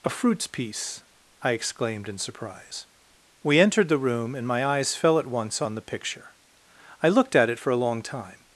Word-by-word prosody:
"A - - 0
fruits 240 -4 0
piece!" 115 -5 -7 0.4
I 125 - +1
exclaimed 110 -2 -4
in 100 - -10
surprise. 95 - -9 0.6
We 150 +1 +5
entered 205 0 +6
the 155 - +4
room, 120 -2 -2
and 125 -2 -6
my 125 +2 0
eyes 140 -1 +1
fell 160 -1 +4
at 150 - -1
once 115 -3 -3
on 110 - -3
the 110 - -8
picture. - - -8 0.7
I 160 - +5
looked 265 +8 +3
at 115 - +7
it 120 0 -3
for 135 - -1
a - - +2
long 120 -2 -1
time. - - -12
125 Hz, 195 wpm, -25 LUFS, 115-155 Hz, 0.7 s, at